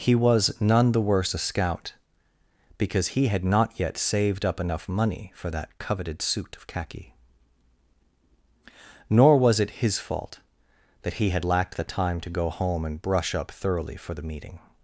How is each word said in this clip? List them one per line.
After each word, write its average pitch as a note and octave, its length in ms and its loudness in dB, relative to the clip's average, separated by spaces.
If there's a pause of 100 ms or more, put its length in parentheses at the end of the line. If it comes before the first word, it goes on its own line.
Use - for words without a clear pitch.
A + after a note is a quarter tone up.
He B2 140 4
was A#2 440 2
none A2+ 340 4
the A#2 60 2
worse G2+ 360 0
a - 20 -6
scout - 560 -4 (840)
because G2 300 0
he C3+ 180 0
had G2 180 -2
not G#2+ 340 2
yet - 200 -4
saved G#2 440 -2
up F#2+ 160 -2
enough F2 300 -4
money G2 460 -2
for F2 160 -8
that D#2 260 -10
coveted E2 460 -6
suit - 320 -6
of - 100 -20
khaki. - 480 -10 (2000)
Nor C3+ 260 8
was A#2+ 220 4
it G#2 100 2 (160)
his G#2 140 0
fault - 400 -8 (640)
that - 180 -4
he G#2 80 2
had F2 160 0
lacked F2+ 320 0
the - 80 -4
time F2 380 -2
to F2 80 -10
go E2+ 200 -2
home E2+ 360 -2
and D#2 160 -6
brush F#2 340 -2
up D2+ 160 -6
thoroughly E2+ 460 -4
for - 160 -10
the D2+ 80 -8
meeting. D#2 380 -10 (240)